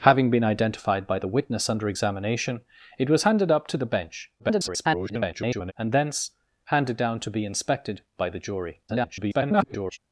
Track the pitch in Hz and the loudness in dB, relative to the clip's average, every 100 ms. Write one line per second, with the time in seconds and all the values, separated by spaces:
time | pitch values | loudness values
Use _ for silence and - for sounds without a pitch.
0 | 135 135 127 120 113 104 110 110 - 98 | 8 6 4 4 2 2 0 0 -2 -2
1 | 95 95 98 120 - 110 - 110 104 95 | 0 -2 0 -2 -2 -4 -2 -2 -2 0
2 | 107 98 104 120 - 120 _ - - - | -2 -2 -4 -2 -4 -6 _ -20 -20 -4
3 | 135 156 208 220 180 151 - 165 120 104 | 2 4 4 2 4 2 0 -4 -2 -2
4 | 82 - - _ - 110 - 90 160 156 | -4 -14 -18 _ -2 -2 -2 -2 0 0
5 | - 117 95 - 117 117 90 - 113 139 | -2 -2 -4 -2 -4 -2 -6 -6 0 2
6 | 147 - - _ _ _ - 147 127 120 | 2 -4 -8 _ _ _ -2 0 0 0
7 | 120 113 113 107 104 101 - 131 - 98 | -2 -2 -4 -4 -2 -4 -2 -2 -2 -10
8 | _ - 90 87 - 98 85 - - 117 | _ -4 -4 -4 -6 -4 -6 -10 -4 -2
9 | 117 - 101 120 139 208 - 104 95 - | -2 -2 -2 0 4 2 2 -4 -6 -8
10 | _ | _